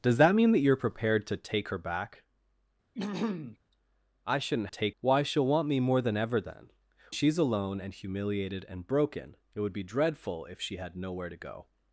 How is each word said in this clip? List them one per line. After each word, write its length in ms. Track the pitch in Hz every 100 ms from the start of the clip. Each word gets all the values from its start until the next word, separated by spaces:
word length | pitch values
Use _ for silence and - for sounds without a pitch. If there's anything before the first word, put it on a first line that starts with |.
"Does 160 | 123 117
that 180 | 160
mean 160 | 214 226
that 80 | 220
you're 180 | 139 135
prepared 500 | 113 - 110 110 104
to 100 | 98
take 300 | - 107 101
her 100 | 95
back?" 460 | 85 87 101 - _ _ _ _ _ _ _ 262 202 185 226 180 127 107 _ _ _ _ _ _ 98
"I 140 | 139
shouldn't 300 | - 127 98
take. 300 | - 104 -
Why, 220 | 123 135
she'll 240 | 143 156 131
want 220 | 151 151
me 120 | 139
more 220 | 127 131
than 160 | 120 104
ever 220 | 113 120
then. 320 | 92 - - _ _ _ -
She's 260 | - 143 160
alone 440 | 143 107 98 98
and 120 | 95
humiliated 720 | - 98 95 104 101 95 95 -
and 180 | 92 90
broken 500 | 139 147 87 71 - _ 104
it 40 |
would 120 | 104
be 100 | 98
dreadful 640 | 92 113 160 156 - 82
if 160 | 71 92
she 160 | - 92
had 180 | 90
nowhere 340 | 90 92 90 87
to 80 | 87
go." 300 | 69 50 - _ _